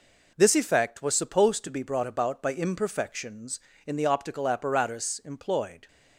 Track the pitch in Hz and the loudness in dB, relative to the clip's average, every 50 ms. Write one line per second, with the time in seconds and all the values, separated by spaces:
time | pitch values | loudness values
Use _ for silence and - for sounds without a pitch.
0 | _ _ _ _ _ _ _ - 185 214 - 208 - - 170 123 117 - - - | _ _ _ _ _ _ _ 6 6 6 6 2 2 4 4 4 4 2 -4 -6
1 | 139 143 - - 165 - - 185 208 226 208 - - - 131 135 123 107 139 131 | -4 -2 -2 -2 -4 0 4 4 4 4 4 -2 -8 -6 -8 -8 -6 -2 -2 -2
2 | 123 123 110 127 120 123 139 _ - 135 135 156 170 185 185 180 214 202 - - | -2 -2 -2 -2 -2 -2 -2 _ -4 -4 -2 -2 -4 -4 -2 -2 -4 -4 -2 -4
3 | 110 - - - - 117 107 110 113 127 - - _ _ _ _ _ - 147 147 | -4 -4 -6 -12 -12 -10 -14 -14 -12 -12 -12 -12 _ _ _ _ _ -6 -4 0
4 | 151 147 143 139 - 160 - 147 139 131 123 - - 139 135 135 123 113 117 117 | 2 2 2 0 -2 -8 -6 -2 0 0 0 0 0 0 2 2 2 0 -2 -6
5 | - - - - _ 147 143 135 - - 190 151 110 92 85 85 - _ _ _ | -6 -6 -6 -8 _ -14 -14 -10 -4 -2 -2 -2 -2 -4 -10 -20 -20 _ _ _
6 | _ _ _ | _ _ _